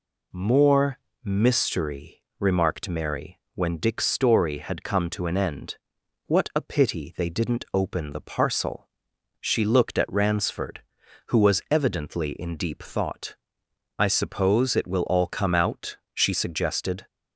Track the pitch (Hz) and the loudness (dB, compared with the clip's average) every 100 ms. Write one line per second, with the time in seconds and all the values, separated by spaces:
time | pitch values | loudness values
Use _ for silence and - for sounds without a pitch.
0 | _ _ _ 90 101 131 143 139 139 131 | _ _ _ -4 2 4 6 6 2 -4
1 | _ _ 107 98 120 123 - 95 78 69 | _ _ -2 2 2 2 -2 -2 -2 -6
2 | 73 _ _ _ 101 90 82 - - 82 | -12 _ _ _ 2 4 2 0 -6 -4
3 | 78 71 - - _ - 87 82 113 - | -2 -4 -8 -18 _ -2 -2 2 -2 0
4 | - - 127 110 82 73 - 85 - 98 | -4 2 4 4 4 -2 -6 -8 -2 -2
5 | 85 - 87 92 92 71 - - _ _ | -2 -2 -2 0 0 -4 -12 -16 _ _
6 | _ _ _ 165 - - - - 131 85 | _ _ _ -2 0 -6 -4 0 0 0
7 | 76 - 87 85 113 120 - 98 95 90 | -8 -4 -2 0 0 -2 -2 -2 0 -2
8 | 73 76 - - 131 - - - _ _ | -4 -8 -8 -2 0 0 -4 -8 _ _
9 | _ _ _ _ - - 104 123 117 - | _ _ _ _ -4 -2 4 4 4 0
10 | - 101 104 107 - - 69 - _ _ | 0 2 2 0 -2 -6 -8 -8 _ _
11 | _ - - 117 101 98 _ 156 135 85 | _ -20 0 4 6 4 _ 0 0 -2
12 | 73 90 76 - 85 78 85 76 - 113 | -4 -2 -4 -4 -6 -4 -6 -6 -8 -4
13 | 82 - - - _ _ _ _ _ - | -4 -6 -12 -14 _ _ _ _ _ -2
14 | 104 - 87 - 95 110 131 107 - 92 | 0 0 -4 0 2 4 2 -2 0 -2
15 | - 90 90 - 98 87 90 - - - | 2 0 0 0 0 2 0 -4 -14 -16
16 | _ - - 92 90 82 82 - - 92 | _ -4 -2 -2 -4 -2 -2 -2 -4 -6
17 | - _ _ | -8 _ _